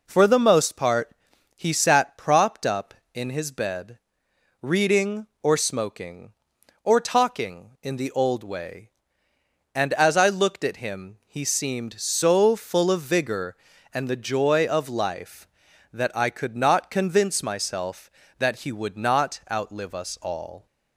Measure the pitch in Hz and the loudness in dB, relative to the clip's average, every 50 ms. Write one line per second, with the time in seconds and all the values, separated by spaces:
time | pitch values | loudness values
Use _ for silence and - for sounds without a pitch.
0 | _ _ - 180 196 202 240 247 240 226 190 160 - - - - 139 123 117 117 | _ _ 4 4 6 6 6 4 6 6 6 6 4 0 -4 -2 0 0 0 0
1 | 117 _ _ _ _ _ _ _ _ _ _ _ - - - - - 170 151 143 | -2 _ _ _ _ _ _ _ _ _ _ _ -4 -4 -2 0 4 6 6 4
2 | 135 - _ - - 151 147 160 190 220 - - - 123 101 98 - _ - _ | 4 0 _ -10 0 4 4 4 4 2 -2 -4 -4 -2 -2 -2 -6 _ -20 _
3 | _ _ _ 120 123 127 127 151 156 147 131 123 110 98 92 90 92 104 120 _ | _ _ _ -8 -8 -6 -6 -6 -8 -8 -6 -6 -6 -4 -4 -8 -10 -14 -20 _
4 | _ _ _ _ _ _ _ _ _ _ _ _ - 131 170 196 208 190 208 196 | _ _ _ _ _ _ _ _ _ _ _ _ -4 0 0 2 4 4 2 2
5 | 196 202 208 214 214 _ _ _ - 151 156 147 - - - 120 110 104 _ - | 2 -2 -6 -8 -10 _ _ _ 2 2 2 2 0 -2 -2 -4 -6 -6 _ -12
6 | 95 87 87 90 92 101 _ _ _ _ _ _ _ _ _ _ _ 196 220 233 | -14 -12 -12 -18 -20 -20 _ _ _ _ _ _ _ _ _ _ _ -2 0 0
7 | 233 - - 247 247 247 _ - 117 98 87 85 95 107 127 _ _ 139 135 123 | -2 0 0 0 0 0 _ -8 -8 -8 -10 -16 -20 -20 _ _ _ -8 -6 -6
8 | 131 135 - 135 131 131 127 113 107 98 98 90 85 85 90 92 107 _ _ _ | -6 -4 -2 -2 0 0 -2 -4 -6 -10 -10 -10 -10 -12 -14 -18 -20 _ _ _
9 | _ _ _ _ _ _ _ _ _ _ _ _ _ _ _ 135 139 139 135 147 | _ _ _ _ _ _ _ _ _ _ _ _ _ _ _ -2 -2 -2 2 4
10 | 156 156 151 180 185 202 202 185 196 190 - - - 127 - - 123 107 98 95 | 4 4 6 6 4 4 4 2 0 0 0 -2 -4 -4 -4 -4 -8 -8 -8 -8
11 | 95 95 104 _ _ _ _ 147 143 - - - 147 135 127 120 117 113 107 - | -12 -16 -20 _ _ _ _ -6 -4 -4 -4 -2 -4 -4 -4 -6 -8 -10 -10 -8
12 | - - - - - 165 175 190 202 220 226 214 - - - 175 175 180 185 175 | -6 -4 -4 2 4 4 6 6 6 4 4 0 -4 -2 0 0 2 2 0 -2
13 | 147 127 165 180 151 113 107 98 90 90 - _ _ _ _ _ _ _ - 131 | -2 0 0 0 0 -2 -6 -6 -6 -8 -12 _ _ _ _ _ _ _ -8 -6
14 | 135 123 127 123 113 - 131 135 139 143 151 156 160 - 147 160 143 135 123 113 | -4 -4 -6 -6 -4 -4 0 2 2 4 4 2 2 2 0 -2 -2 -4 -4 -2
15 | 104 95 87 92 90 - - - - _ _ _ _ _ _ _ _ _ - 113 | -2 -2 -4 -8 -14 -18 -20 -20 -20 _ _ _ _ _ _ _ _ _ -6 -4
16 | 123 120 - 117 120 123 - - 143 123 110 120 127 139 165 - - _ - 196 | -4 -4 0 0 -2 -2 -2 -6 -8 -8 -4 0 2 4 4 2 0 _ -2 -2
17 | 190 185 165 208 202 - - - - 113 101 101 - - - 92 90 92 92 - | -2 2 2 2 2 2 -2 -4 -4 -4 -4 -4 -6 -6 -4 -4 -6 -6 -8 -12
18 | - _ _ _ _ _ _ _ 131 127 113 - - 143 117 104 107 104 95 107 | -20 _ _ _ _ _ _ _ -2 -2 -2 -4 -8 -10 -6 -6 -6 -6 -6 -2
19 | 110 120 127 143 147 - - - _ - 113 110 104 - 101 104 101 87 95 90 | 0 2 2 2 0 -2 -6 -16 _ -6 -4 -4 -4 -6 -8 -10 -10 -8 -8 -10
20 | 92 - - _ - 92 87 80 85 87 87 92 _ _ _ _ _ _ _ | -10 -10 -12 _ -8 -8 -6 -6 -10 -14 -16 -20 _ _ _ _ _ _ _